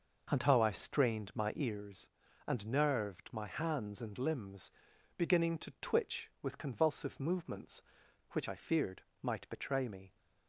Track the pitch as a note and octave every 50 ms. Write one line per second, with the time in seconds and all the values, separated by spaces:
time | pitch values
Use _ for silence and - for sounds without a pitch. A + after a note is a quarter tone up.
0 | _ _ _ _ _ - C#3+ B2+ - C#3+ C3+ A#2+ A2 G#2+ G#2 - - - - -
1 | C3+ A#2 A2+ A2 G#2 - - A2+ G#2+ G#2+ - - C#3+ A#2+ G#2 G2+ G#2 G2+ G2+ -
2 | - - _ _ _ _ _ _ - - C#3 A2+ G2+ G#2+ A#2+ C#3+ D3+ D3 C#3 A#2
3 | G#2+ G2+ F#2 - _ - - A2 G#2+ G2+ - - D#3+ E3 D#3 C3+ G#2+ G#2 G#2 -
4 | A#2+ G#2+ G2+ A#2 B2+ D#3 D#3+ B2+ G2+ G2 G2 G2 - - _ - _ _ _ _
5 | _ _ _ - E3 C#3 F3 E3+ E3+ E3 E3 E3 - - - _ - - - -
6 | - - - - - - _ _ - C3+ - - - C#3 A2+ - D#3+ D#3 - -
7 | - B2+ - - C3+ D#3 F#3 F3+ - - G#2+ F#2+ D#2 - - - _ _ - -
8 | - _ _ _ _ _ - A#2 - - G2 - - - E3 D#3+ B2 F#2+ F#2+ -
9 | - _ _ _ - B2+ A2+ G2+ - _ - - - - C#3 C3+ C3 A#2 G2+ F#2+
10 | F#2+ F#2+ _ _ _ _ _ _ _